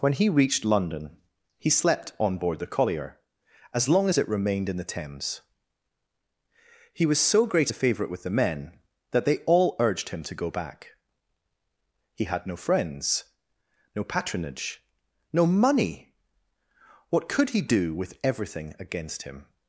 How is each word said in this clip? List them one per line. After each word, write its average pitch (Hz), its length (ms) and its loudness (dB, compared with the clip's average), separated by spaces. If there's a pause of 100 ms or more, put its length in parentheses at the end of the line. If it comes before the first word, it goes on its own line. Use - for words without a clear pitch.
When 139 120 4
he 190 160 2
reached 139 360 4
London, 85 500 0 (440)
he - 100 0
slept - 500 0
on 92 200 2
board 85 180 0
the 87 100 -6
collier 80 520 -2 (540)
as 120 140 0
long 190 220 4
as 180 100 2
it 123 100 0
remained 98 400 0
in 92 100 -2
the 87 120 -6
Thames. 71 520 -10 (1500)
He 170 140 2
was 147 140 2
so 226 260 4
great 165 240 0
a - 60 -4
favorite 110 380 0
with 90 120 -8
the 90 80 -4
men, 82 480 -2 (320)
that 123 140 2
they 147 140 2
all 175 400 4
urged 107 300 0
him 80 140 -8
to 85 120 -10
go 85 160 -4
back. 80 400 -10 (1200)
He - 100 -2
had 85 200 -4
no 92 100 -6
friends, 85 680 -2 (680)
no 104 80 -4
patronage, - 800 -6 (500)
no 170 140 4
money! 196 640 2 (960)
What 165 180 0
could - 220 0
he 220 120 0
do 95 340 2
with 90 280 -8
everything 92 560 -4
against 85 440 -8
him. 69 260 -14 (220)